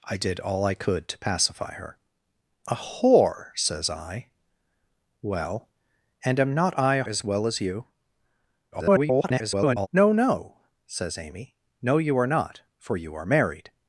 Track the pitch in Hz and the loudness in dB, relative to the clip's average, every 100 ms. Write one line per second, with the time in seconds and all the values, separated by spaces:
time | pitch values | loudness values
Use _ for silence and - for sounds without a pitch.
0 | - 95 101 87 98 95 98 95 - 90 | -6 -4 -2 -4 -4 0 0 0 0 -2
1 | - - 104 117 - - - - 80 - | -4 -6 -2 0 -2 -2 -10 -10 -14 -16
2 | _ _ _ _ _ _ - - - - | _ _ _ _ _ _ -6 -6 -6 0
3 | 254 233 92 - - - - 80 82 80 | 6 8 6 0 -12 -6 -4 -2 -4 -6
4 | 80 101 - _ _ _ _ _ _ _ | -8 -10 -12 _ _ _ _ _ _ _
5 | _ _ 104 92 80 104 _ _ _ _ | _ _ -6 -4 -4 -6 _ _ _ _
6 | _ _ 131 127 135 143 180 - 131 135 | _ _ 0 2 2 2 0 2 2 2
7 | 113 104 104 101 113 113 95 98 - _ | -2 -4 -2 0 0 -2 -4 -4 -10 _
8 | _ _ _ _ _ _ _ - 82 190 | _ _ _ _ _ _ _ -2 4 4
9 | 147 131 - 131 107 98 139 117 98 180 | 4 2 2 0 0 0 2 2 0 4
10 | 202 214 262 90 85 _ _ _ _ - | 4 4 2 0 -4 _ _ _ _ -6
11 | 85 82 78 87 123 _ _ _ 120 156 | -6 -6 -10 -12 -14 _ _ _ 0 0
12 | 156 131 123 151 - - _ _ - 98 | 2 2 2 0 -2 -10 _ _ -6 -6
13 | 80 78 85 151 98 76 - _ | -4 -8 0 2 2 -2 -18 _